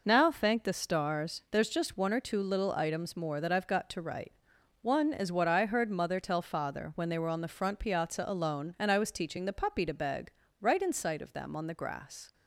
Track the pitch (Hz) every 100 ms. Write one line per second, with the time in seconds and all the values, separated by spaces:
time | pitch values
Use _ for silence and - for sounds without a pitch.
0 | 208 233 320 - 208 226 - 180 - 160
1 | 147 151 165 - _ 214 220 - - -
2 | 190 233 - 208 196 190 196 - 156 160
3 | 170 - 160 147 165 180 - 185 - -
4 | 165 120 - _ _ _ _ _ 226 294
5 | 302 - 190 175 170 175 214 240 233 185
6 | 170 185 - 175 - 160 143 143 156 156
7 | 170 165 165 165 165 - 190 202 220 175
8 | 165 - - 190 160 147 156 175 208 202
9 | 214 - 160 - 190 - 415 415 170 151
10 | 143 135 - _ _ _ 202 349 370 -
11 | 175 156 - - 135 147 156 165 - -
12 | 139 - - _